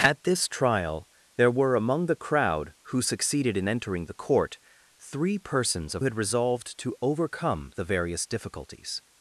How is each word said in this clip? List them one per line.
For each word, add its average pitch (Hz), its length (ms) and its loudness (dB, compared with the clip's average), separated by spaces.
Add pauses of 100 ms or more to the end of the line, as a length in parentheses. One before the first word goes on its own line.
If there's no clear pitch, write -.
At 147 200 4
this 180 240 2
trial 90 600 0 (300)
there 123 140 8
were 131 240 4
among 131 320 2
the 160 80 2
crowd 85 580 0 (140)
who 127 160 0
succeeded 120 520 0
in 95 120 0
entering 101 400 -2
the - 80 -12
Court - 420 2 (420)
three 180 380 -4
persons 92 560 -2
of 95 100 -4
had 123 140 -2
resolved 120 640 -2
to 120 220 -6
overcome 139 760 -2
the 98 80 -4
various 85 420 -2
difficulties. - 760 -10 (180)